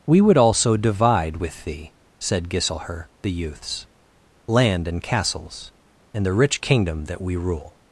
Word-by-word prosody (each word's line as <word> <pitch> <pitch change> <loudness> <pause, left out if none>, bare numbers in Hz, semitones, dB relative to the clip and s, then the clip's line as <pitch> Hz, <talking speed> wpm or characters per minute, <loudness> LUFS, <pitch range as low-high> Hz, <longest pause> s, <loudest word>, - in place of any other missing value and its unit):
"We 170 +6 +7
would 205 -1 +7
also 115 -1 +5
divide 105 -6 +2
with 85 -2 -8
thee," 80 -1 -11 0.3
said 85 0 -2
Giselher 85 -1 -4
the 100 - -3
youths, 80 -4 -7 0.6
"land 110 -8 +2
and 85 0 -5
castles, - - -3 0.4
and 100 -2 -3
the 95 - 0
rich 140 +6 +3
kingdom 85 - 0
that 85 +3 -9
we 90 -1 -4
rule. 85 -3 -6
90 Hz, 150 wpm, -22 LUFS, 85-115 Hz, 0.6 s, We